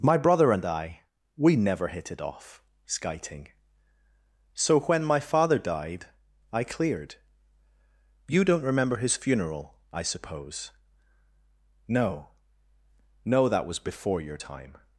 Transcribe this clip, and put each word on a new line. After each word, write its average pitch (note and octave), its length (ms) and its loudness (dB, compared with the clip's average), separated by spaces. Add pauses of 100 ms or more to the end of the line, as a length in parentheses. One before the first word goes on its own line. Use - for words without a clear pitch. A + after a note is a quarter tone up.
"My D#3 140 6
brother D#3+ 340 6
and G2 140 4
I, E2 380 -6 (340)
we D3+ 220 6
never F#2 320 0
hit F2 200 -10
it - 120 -10
off, - 420 -12 (220)
skiting. D#2 640 -10 (1040)
So D#3 260 4
when D#3+ 240 0
my D3+ 160 2
father D#3+ 380 2
died E2 480 -6 (460)
I A#2 120 -2
cleared. D3 520 -6 (1120)
You F3+ 160 4
don't E3+ 260 2
remember B2+ 280 2
his A#2+ 180 0
funeral, D#2+ 580 -2 (180)
I E2+ 120 -6
suppose? - 680 -10 (1160)
No, B2 400 0 (1000)
no B2+ 220 4
that G2+ 180 0
was E2+ 140 -8
before F#2 420 -4
your D2 160 -10
time. C2 400 -14 (240)